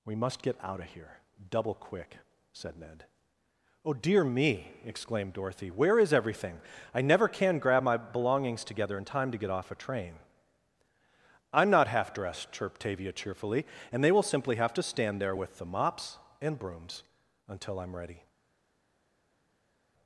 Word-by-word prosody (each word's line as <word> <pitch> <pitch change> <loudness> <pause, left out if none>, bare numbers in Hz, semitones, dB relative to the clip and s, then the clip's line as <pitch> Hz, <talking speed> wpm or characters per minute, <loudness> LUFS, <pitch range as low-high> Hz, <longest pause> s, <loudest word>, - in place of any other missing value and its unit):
"We 110 - -7
must 125 +3 -2
get 130 - -2
out 95 0 -7
of 85 - -12
here, - - -19 0.3
double 110 0 -1
quick," - - -14 0.4
said 80 - -12
Ned. 80 -1 -19 0.8
"Oh, 155 - 0
dear 180 - +4
me!" 130 - +1
exclaimed 100 -5 -6
Dorothy, 95 0 -8
"where 195 - +5
is 215 - +6
everything! 105 -7 0 0.3
I 120 - +1
never 160 - +7
can 190 -5 +2
grab 130 -1 +5
my 120 -2 +3
belongings 120 0 -1
together 100 -2 -4
in 100 - -9
time 135 +1 -2
to 115 - -5
get 105 -1 -5
off 95 0 -4
a - - -8
train." 95 -11 -7 1.3
"I'm - - +7
not - - +8
half - - 0
dressed," - - -6
chirped - - -8
Tavia, 95 -1 -5
cheerfully, - - -4 0.3
"and 120 +3 -1
they 155 - +8
will 205 +1 +7
simply 135 - 0
have 115 0 +1
to 180 - 0
stand 105 -9 -2
there 95 -1 -1
with 95 0 -7
the - - -11
mops 95 +3 -2 0.2
and 150 -2 -3
brooms, 85 -3 -11 0.4
until 100 0 -8
I'm 90 0 -10
ready." 85 0 -12
115 Hz, 165 wpm, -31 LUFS, 95-130 Hz, 1.3 s, not